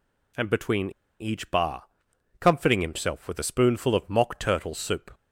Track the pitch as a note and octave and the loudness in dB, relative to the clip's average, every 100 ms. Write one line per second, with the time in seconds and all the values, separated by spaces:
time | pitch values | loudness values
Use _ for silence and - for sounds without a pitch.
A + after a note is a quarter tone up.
0 | _ _ _ - A2 A2 - G#2+ F#2+ - | _ _ _ -8 -4 -4 -2 -4 -4 -10
1 | _ _ A2 A2 - F2 E2 C2 _ _ | _ _ -8 -8 -2 -2 -2 -6 _ _
2 | _ _ _ _ F3 D#3 D3+ G#2+ E2 - | _ _ _ _ 4 4 4 2 0 -4
3 | - - - - - - B2 A#2 B2+ G#2 | -6 -6 -10 -8 -4 4 4 4 0 0
4 | - G#2 A#2+ - - F2+ - - - F2+ | 0 0 0 -2 -2 -2 -4 -12 -6 -6
5 | - - _ | -6 -20 _